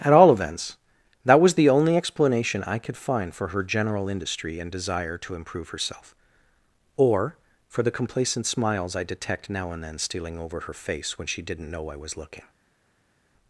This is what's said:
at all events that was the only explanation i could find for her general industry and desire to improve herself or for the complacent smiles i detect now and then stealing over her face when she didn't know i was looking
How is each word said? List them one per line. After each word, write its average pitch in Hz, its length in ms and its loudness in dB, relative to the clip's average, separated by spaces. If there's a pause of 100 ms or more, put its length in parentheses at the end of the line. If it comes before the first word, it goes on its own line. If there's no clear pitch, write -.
at 143 100 6
all 170 180 12
events 90 460 -4 (480)
that 131 140 10
was 175 140 6
the 151 160 6
only 156 260 4
explanation 123 680 0
i 104 160 -4
could - 180 -10
find 104 380 -4
for 95 140 -6
her 98 120 -2
general 104 480 -2
industry 85 500 -6
and 87 120 -8
desire 87 480 -6
to - 160 -10
improve 82 340 -10
herself - 460 -10 (800)
or 120 400 4 (300)
for - 160 -4
the 113 80 2
complacent 123 560 -4
smiles 104 480 -2
i 90 80 -4
detect 92 480 -8
now 92 220 -6
and 82 100 -10
then 80 160 -12
stealing 82 400 -8
over 82 220 -8
her 80 120 -12
face - 460 -8
when 82 80 -10
she - 160 -8
didn't 82 280 -10
know 78 200 -8
i 71 60 -12
was 76 200 -12
looking - 280 -16 (1040)